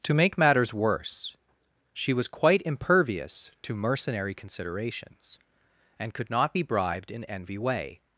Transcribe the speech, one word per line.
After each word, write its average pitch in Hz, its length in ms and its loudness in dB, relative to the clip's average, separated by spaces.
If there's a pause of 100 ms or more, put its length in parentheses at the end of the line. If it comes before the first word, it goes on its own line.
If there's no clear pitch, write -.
To 151 120 2
make 170 220 4
matters 139 360 6
worse, - 640 -2 (580)
she - 180 -4
was 123 160 0
quite 185 360 4
impervious 135 880 0 (100)
to - 140 -6
mercenary 107 580 -2
considerations, 95 1040 -8 (640)
and 110 140 -4
could - 180 -6
not 123 240 2
be 180 100 0
bribed 92 480 0
in 113 140 -8
envy 98 320 -8
way. 107 420 -4 (180)